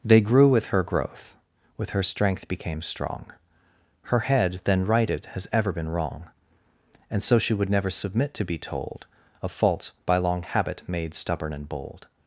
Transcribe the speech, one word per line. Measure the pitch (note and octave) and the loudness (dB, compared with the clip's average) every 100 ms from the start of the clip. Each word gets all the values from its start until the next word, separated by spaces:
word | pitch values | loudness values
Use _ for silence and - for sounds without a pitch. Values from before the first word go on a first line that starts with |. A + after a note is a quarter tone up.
They | A2 A2+ | 8 6
grew | G#2 B2+ C#3 | 8 6 6
with | B2 - | 4 2
her | G2 | 0
growth, | F2 E2 - - - _ _ _ _ - | 2 -2 -2 -10 -20 _ _ _ _ -8
with | G2+ | -4
her | G2+ | -2
strength | F#2+ - G2+ F#2 - | -2 0 0 0 -4
became | F2+ E2+ D#2 | -6 -6 -6
strong: | - - - - - - _ _ _ _ _ _ | -8 -6 -6 -8 -12 -20 _ _ _ _ _ _
Her | - A#2+ | 0 0
head, | - C3+ F2+ F#2 | 2 2 2 0
then | - F#2+ | 0 2
righted, | F#2 A2+ A2+ D2+ - | 4 2 2 -2 -4
has | F#2+ - | -10 -2
ever | A2+ G#2 | -2 0
been | E2+ D#2+ | -4 -4
wrong; | E2+ D#2 D2 F2 _ _ _ _ _ _ _ _ | -2 -4 -6 -16 _ _ _ _ _ _ _ _
And | G#2 | -4
so | - A#2 | 4 2
she | - | 4
would | G#2 G2 | 0 2
never | G2+ F#2+ | 0 0
submit | - G2 G2+ C#3+ | -2 -2 -2 -2
to | - | -4
be | F2+ E2 | -4 -4
told | - C#2+ - - - _ _ _ | -4 -6 -6 -10 -16 _ _ _
Of | F#2 | -10
faults, | - G#2 E2+ - _ - | 2 2 2 -8 _ 0
by | F2+ | 2
long | F2+ F2 | 2 -2
habit | F2 A2+ E2+ E2 - | -2 -2 -2 -6 -6
made | F2 E2 | -4 -4
stubborn | - - E2 D#2 | -6 -4 -4 -4
and | D2 D2 | -8 -8
bold. | C#2+ C#2 - - _ | -8 -8 -14 -20 _